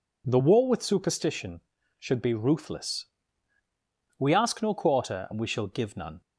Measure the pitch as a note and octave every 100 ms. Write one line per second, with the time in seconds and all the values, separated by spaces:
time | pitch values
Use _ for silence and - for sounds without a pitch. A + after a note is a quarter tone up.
0 | _ _ B2 B2+ C3+ A3 B3+ A#3+ - G3
1 | F3+ - E3 - F#2 F2 _ _ _ _
2 | - B2+ B2 A2+ A#2 E3 - D#2 - -
3 | - _ _ _ _ _ _ _ _ _
4 | _ _ C3+ F3+ A3+ - A3 - E3+ C3
5 | - F#2+ F#2+ A2 A2+ - G2+ - G#2+ -
6 | D#2+ D#2+ _